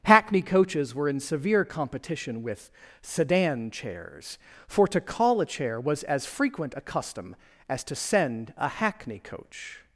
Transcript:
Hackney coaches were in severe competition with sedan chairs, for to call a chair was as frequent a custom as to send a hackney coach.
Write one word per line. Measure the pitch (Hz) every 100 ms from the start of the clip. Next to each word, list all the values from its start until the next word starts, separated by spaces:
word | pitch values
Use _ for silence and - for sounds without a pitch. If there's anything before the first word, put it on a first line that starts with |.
Hackney | - 214 214 196
coaches | - 190 185 156 135
were | 123 143
in | 139
severe | - 151 170 214
competition | 190 160 135 139 - 160 - 113
with | 117 104 - - - -
sedan | - - 147 180 175 127 113
chairs, | - 117 87 85 73 - - - - -
for | - 196
to | 185
call | - - 240 233
a |
chair | 160 - 127 113
was | 135 147
as | - 143
frequent | - - 277 - 147
a | 139
custom | - 160 - - 92 - _ _ -
as | 127
to | -
send | 143 - 208 147 113 113 -
a | 143
hackney | - 214 - - 101
coach. | - - - - - - _